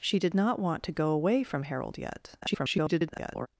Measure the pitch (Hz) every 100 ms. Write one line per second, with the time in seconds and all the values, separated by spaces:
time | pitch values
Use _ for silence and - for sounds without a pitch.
0 | - 196 175 190 208 240 185 156 - 160
1 | 156 151 170 262 254 139 143 131 53 -
2 | - - - - - - 135 - 156 170
3 | 160 - - - -